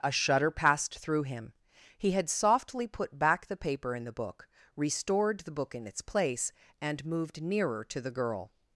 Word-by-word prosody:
A 140 - +1
shudder 140 +3 +5
passed 145 -2 +4
through 155 -1 0
him. 120 -4 -9 0.4
He 200 -3 +2
had 185 -4 +1
softly 240 - +3
put 140 - -6
back 155 +4 +4
the 200 - -6
paper 140 -7 -3
in 120 - -7
the 120 - -9
book, - - -8 0.3
restored 195 +8 +1
the 165 - -12
book 140 -3 -5
in 115 -3 -9
its 100 - -6
place, 130 - 0 0.3
and 150 -1 -4
moved 160 -1 -4
nearer 170 - 0
to 140 - -6
the 130 +1 -5
girl. 115 -7 -3
150 Hz, 185 wpm, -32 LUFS, 130-180 Hz, 0.4 s, shudder